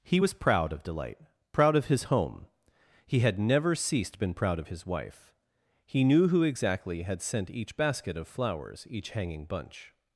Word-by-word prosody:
He 180 - +3
was 190 +1 +4
proud 80 -6 +2
of 75 - -9
Delight, 80 -4 -8 0.3
proud 150 0 +6
of 150 -4 +3
his 135 -5 +2
home; 110 - -1 0.6
he 130 - +1
had 115 -5 +3
never 140 +11 +3
ceased 135 - -1
been 95 -4 -1
proud 90 -2 -1
of 75 - -13
his 90 -2 -11
wife. - - -8 0.5
He 135 -1 +2
knew 160 +7 +7
who 175 -1 +4
exactly 95 - -1
had 95 -2 -6
sent 105 -7 -2
each 110 -4 -8
basket 135 - -1
of 80 - -9
flowers, - - -5
each 105 -4 -8
hanging 85 -8 -6
bunch. - - -10
110 Hz, 185 wpm, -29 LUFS, 90-145 Hz, 0.6 s, knew